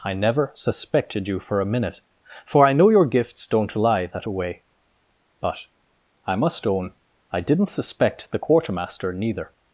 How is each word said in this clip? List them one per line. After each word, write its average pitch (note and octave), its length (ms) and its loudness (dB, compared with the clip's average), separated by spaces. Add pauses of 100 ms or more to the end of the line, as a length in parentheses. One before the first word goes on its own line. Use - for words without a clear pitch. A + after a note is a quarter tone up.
I G2+ 100 -4
never A#2 400 0
suspected - 720 -2
you G2 120 -2
for G2+ 220 -2
a F#2+ 40 0
minute, B2 360 -4 (440)
for C#3+ 200 6
I C#3 80 4
know E3+ 160 6
your G#3 160 6
gifts A#2+ 420 -2
don't G#2+ 280 0
lie G#2+ 320 2
that G2+ 180 -10
a A2 80 -6
way; F2+ 320 -6 (800)
but, - 260 -6 (580)
I F#2+ 100 -2
must D3 300 -2
own, F#2+ 260 -2 (400)
I F2+ 100 -4
didn't F3 280 0
suspect - 600 -2
the G#2 80 -4
Quartermaster F#2 720 -2
neither." G2 400 -6 (220)